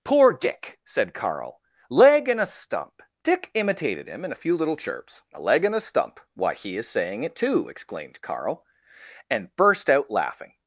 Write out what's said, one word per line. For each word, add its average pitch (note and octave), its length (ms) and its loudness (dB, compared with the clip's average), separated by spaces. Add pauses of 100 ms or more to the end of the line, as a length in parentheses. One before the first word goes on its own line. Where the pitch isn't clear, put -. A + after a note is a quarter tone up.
"Poor C4+ 300 6
Dick!" - 500 -8
said G2 300 -2
Carl, C#2+ 480 -6 (280)
"leg C4 380 6
and A#3 140 -2
a G3 40 0
stump!" - 560 -8 (220)
Dick F4+ 300 0
imitated F#3 540 -2
him A2+ 180 -10
in E3 60 -8
a B2 40 -8
few E3+ 220 -2
little D#3 180 0
chirps, - 460 -10 (120)
"A C#2+ 60 -16
leg A#2 240 2
and G#3 100 0
a A3 60 0
stump!" - 400 -2 (140)
"Why, F2 200 -2
he F#2+ 220 -10
is A2+ 120 -6
saying G2+ 360 -4
it E3 100 -8
too," A3+ 340 -2
exclaimed D2 540 -14
Carl, D#2 420 -8 (680)
and G#2 260 -4
burst G3 340 4
out C#3 200 4
laughing. E2+ 440 -4 (120)